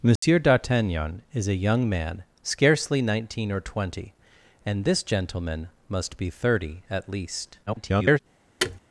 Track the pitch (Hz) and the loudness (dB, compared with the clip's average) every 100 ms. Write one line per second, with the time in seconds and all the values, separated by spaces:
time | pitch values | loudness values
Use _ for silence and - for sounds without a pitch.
0 | 120 113 - 170 151 127 - 123 104 82 | 6 4 4 4 6 4 4 0 2 -2
1 | 78 90 _ 127 101 95 101 117 120 92 | -4 -8 _ -4 -2 0 2 2 2 0
2 | 80 82 - _ - - 139 151 - 143 | -4 -8 -16 _ -10 2 4 4 0 0
3 | 117 107 113 - 107 98 - 110 98 - | 0 -2 -4 -6 -4 -4 -4 -4 -4 -6
4 | - _ _ _ _ _ 104 101 110 185 | -12 _ _ _ _ _ -4 -2 0 -2
5 | - 101 90 90 87 80 82 _ _ 98 | 0 -2 -2 -4 -4 -6 -8 _ _ -6
6 | - - 90 - 123 110 80 85 - 95 | -6 -6 -8 -2 0 0 -2 -12 -8 -8
7 | - 98 87 - - - - 110 - 98 | -6 -8 -8 -10 -12 -14 -10 -8 -2 2
8 | 101 147 _ _ _ _ - - _ | 4 2 _ _ _ _ -6 -6 _